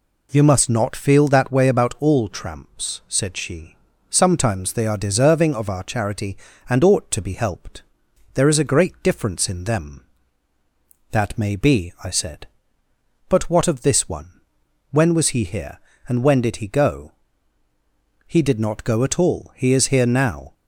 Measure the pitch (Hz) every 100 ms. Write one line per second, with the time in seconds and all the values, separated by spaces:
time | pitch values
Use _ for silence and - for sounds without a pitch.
0 | _ _ _ 139 147 131 - 113 123 -
1 | - 143 147 135 - 131 131 123 123 -
2 | 151 143 104 - 87 73 - - - -
3 | _ - 98 - - 85 80 _ _ _
4 | _ - 185 170 120 95 92 - 110 107
5 | 104 101 143 156 160 117 107 92 - 127
6 | 101 104 101 - - _ - 123 175 202
7 | - - 101 90 107 82 - - _ _
8 | _ _ - - 143 151 139 135 185 -
9 | 185 - 107 82 - 90 87 110 73 69
10 | _ _ _ _ _ _ _ _ _ _
11 | _ 113 101 - 104 101 143 123 85 _
12 | 95 - 85 80 - _ _ _ _ _
13 | _ _ _ 185 - 170 - 139 143 123
14 | - 78 82 _ _ _ _ _ _ 139
15 | 165 165 147 127 98 104 71 - _ _
16 | - 123 139 131 117 - 101 139 139 71
17 | 73 _ _ _ _ _ _ _ _ _
18 | _ _ _ 170 139 110 107 107 - 113
19 | 135 - 175 104 - _ 127 131 - 131
20 | 120 123 131 73 67 _